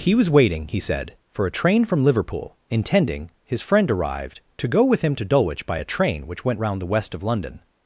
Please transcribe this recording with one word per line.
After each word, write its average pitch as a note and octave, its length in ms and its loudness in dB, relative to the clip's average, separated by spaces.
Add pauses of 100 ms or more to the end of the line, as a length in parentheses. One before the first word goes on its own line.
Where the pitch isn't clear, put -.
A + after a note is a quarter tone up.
He F#3 140 2
was G#3+ 160 2
waiting, F#2 360 4
he G2+ 120 -4
said, C#2+ 360 -4 (160)
for G2+ 140 -2
a F2+ 60 -2
train G#3+ 340 2
from E3 180 0
Liverpool, A2 540 0 (140)
intending, G#2 580 0 (160)
his - 160 -4
friend G3+ 300 2
arrived, C#2+ 500 -4 (160)
to - 100 -4
go D#3+ 160 4
with B3+ 180 2
him D3 120 0
to A#2 100 -4
Dulwich F#2+ 440 0
by F2 100 -4
a D#2 80 -6
train E2+ 420 -2
which E2+ 200 -10
went A2+ 160 -2
round G2+ 240 -4
the - 20 -6
west G#2 300 -2
of E2+ 80 -10
London. G2 380 -4 (240)